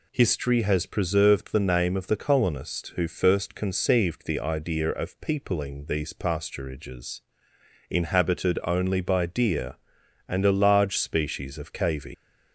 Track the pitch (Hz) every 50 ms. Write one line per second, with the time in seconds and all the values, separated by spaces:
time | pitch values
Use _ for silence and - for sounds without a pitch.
0 | _ _ _ - 120 107 - - - 123 123 120 107 101 101 90 - - - 107
1 | 95 87 98 101 101 104 104 95 - - - 104 101 95 87 87 90 90 92 98
2 | 87 - 107 - - - 143 135 110 87 78 67 67 - - - - - - -
3 | 87 80 - - - 92 98 98 - - - - 110 98 92 - - - 127 120
4 | 101 87 80 _ - - 78 65 53 76 80 80 78 82 80 78 78 80 - -
5 | 82 - _ _ - - 151 143 _ - 92 78 73 69 69 71 73 76 76 78
6 | 76 - - _ - 90 82 78 - - - - 69 65 67 65 - 65 65 60
7 | 58 - - - _ _ _ _ _ _ _ _ _ _ _ _ _ _ - 87
8 | 85 - 98 92 87 82 90 - - 92 85 87 - 87 87 90 92 92 95 92
9 | 90 95 92 92 90 87 - 123 123 107 82 71 64 64 - _ _ _ _ _
10 | _ _ _ _ _ - - 95 98 101 98 98 101 101 101 101 101 98 - -
11 | - - - 82 76 71 - - 71 67 69 78 71 - - - 101 87 80 73
12 | - 60 - _ _ _ _ _ _ _